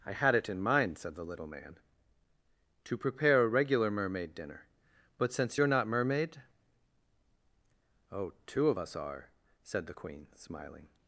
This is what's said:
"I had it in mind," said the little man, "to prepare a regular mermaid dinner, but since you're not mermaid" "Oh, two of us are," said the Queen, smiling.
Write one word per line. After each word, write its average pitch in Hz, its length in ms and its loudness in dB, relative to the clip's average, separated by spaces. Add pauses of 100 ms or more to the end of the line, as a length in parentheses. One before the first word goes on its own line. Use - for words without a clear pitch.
"I 98 80 -6
had 135 220 4
it 113 140 2
in 95 120 -4
mind," 113 360 2
said 82 180 -10
the 87 80 -8
little 82 240 -10
man, 76 300 -14 (1080)
"to 120 120 -2
prepare 139 440 4
a 117 60 6
regular 123 440 4
mermaid 95 420 -4
dinner, 76 340 -12 (500)
but 123 140 0
since - 280 -2
you're 143 100 4
not 131 200 2
mermaid" 131 560 -2 (1700)
"Oh, 92 220 -6 (140)
two 147 220 2
of 104 100 2
us 85 180 -6
are," 71 360 -8 (320)
said 90 240 -6
the - 80 -12
Queen, 76 420 -12
smiling. 76 540 -14 (200)